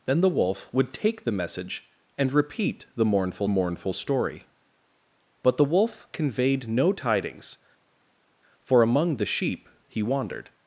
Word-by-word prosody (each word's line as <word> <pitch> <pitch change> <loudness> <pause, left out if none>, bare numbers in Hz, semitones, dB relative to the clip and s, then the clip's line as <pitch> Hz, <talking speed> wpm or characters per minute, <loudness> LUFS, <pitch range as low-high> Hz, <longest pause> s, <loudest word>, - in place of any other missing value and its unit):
Then 140 +6 +2
the 190 - +6
wolf 95 - -1
would 130 0 +1
take 215 - -1
the 115 - -1
message, 90 -1 -4 0.3
And 135 -1 +1
repeat 145 +7 0
the 115 - +3
mournful 100 -1 +1
mournful 95 -1 0
story; 135 +7 -2 1.0
But 125 - +3
the 145 - +7
wolf 190 +10 +1
conveyed 135 -3 0
no 130 +11 +3
tidings, 125 - -2 1.0
For 125 -2 +5
among 140 +7 +3
the 105 -3 -1
sheep - - -2 0.2
he 110 - -4
wandered. 130 +5 -3
130 Hz, 140 wpm, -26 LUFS, 105-145 Hz, 1.0 s, the